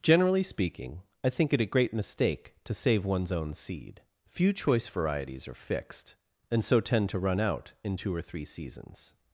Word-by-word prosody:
Generally 185 +4 +6
speaking 90 - -4 0.2
I 130 - +4
think 145 +3 +1
it 140 - +5
a - - +3
great 125 +3 +2
mistake 110 -2 -1
to - - -4
save 105 -4 +2
one's 95 -2 -1
own 80 -4 -2
seed. - - -9 0.2
Few 185 +3 +2
choice 125 - +2
varieties 70 - -3
are - - -10
fixed - - -7 0.3
and 115 -2 +1
so 120 -3 +5
tend 110 -4 +2
to 95 - -2
run 95 0 +1
out 110 -1 -1
in 100 -3 -3
two 95 -1 -3
or 85 - -3
three 85 -4 -9
seasons. - - -10
105 Hz, 185 wpm, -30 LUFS, 90-125 Hz, 0.3 s, Generally